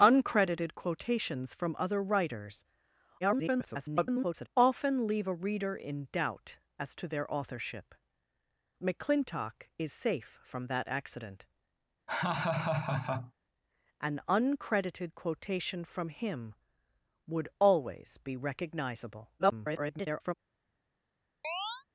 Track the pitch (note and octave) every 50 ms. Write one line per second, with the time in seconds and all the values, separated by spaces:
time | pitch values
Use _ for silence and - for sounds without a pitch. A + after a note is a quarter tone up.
0 | G3+ A3+ B3+ C4+ - - - A3 G3 F#3 E3+ D#3+ E3+ D#3+ - - - F3 E3 -
1 | - - A#3+ A3+ - - D#3 B2+ B2+ B2 - - F3 E3 - - F3+ F3+ G#3 G3+
2 | G3 F#3+ G#3 G3 F3+ D3+ A#2+ G#2+ G#2 G#2+ - - - _ _ _ _ _ _ _
3 | _ _ _ - F3+ G3 - C4 D#3 E3 C4 B3+ - - - C#3 - D3+ D3+ E3
4 | E3+ - B3 B3+ C4 - E3+ - - - _ A#3+ A#3+ C4 B3 - - C#4 C#4 C4
5 | A#3 G#3 G#3+ G#3+ F#3+ F#3+ F3+ E3 F3 G3+ G#3 G3+ G3 G3 F#3+ - - C#3+ C#3+ C#3+
6 | C#3 - - F3 D#3 B2 G2+ - _ - - _ _ _ _ - C#3+ C#3 - -
7 | - D#3 D#3+ D3 D3 - - C#3+ C3 - B2+ A#2+ - - - G#2 - _ - _
8 | _ _ _ _ _ _ _ _ _ _ _ _ _ _ _ _ F3+ F#3 F3+ _
9 | - - D4 C#4+ C4+ - F3+ C#3+ A2 A2+ - _ - _ _ - D#3+ D3 - -
10 | - A#3+ F#3 A#2+ - - - - - - - B2 B2 A#2+ C3 B2+ - - B2 C#3
11 | - - - B2 A2+ G2+ G2 - - _ _ _ _ _ _ _ _ _ _ _
12 | _ - - - - F3+ D#3+ C#3+ - E3+ D#3 D3 - E3+ D3+ - - - C#3+ A#2
13 | - - C3+ B2 - - _ _ _ _ _ _ _ _ _ _ _ _ _ _
14 | - D3+ D3 C#3+ - - F3+ G#3+ B3 C4+ C#4+ - - - A3+ G3+ F#3 F#3 - -
15 | F3+ D#3+ _ - - F3 D#3+ _ - - G3 F3+ - - - F3 F3 - - F#3
16 | E3+ E3 D3 - A#3 A3 E3+ B2 A#2 A2 G#2+ _ _ _ _ _ _ _ _ _
17 | _ _ _ _ _ - D#3+ E3 D3 - _ _ G3+ G3+ F#3+ D#3+ B2+ A2 - -
18 | - - - - _ C3+ C3 B2+ B2 C#3+ C3 - F3 D#3 E3 D#3+ C#3 B2+ A#2+ -
19 | - G#2+ - A2 A2 - _ _ E3+ G3 - A3 G#2 - D#3 - D4 D4 D3 D#3
20 | G3 D#3 D3+ - - - E3+ _ _ _ _ _ _ _ _ _ _ _ _ _
21 | _ _ _ _ _ _ _ _ - D#4 E4+ F#4 G4+ A4 - - _ _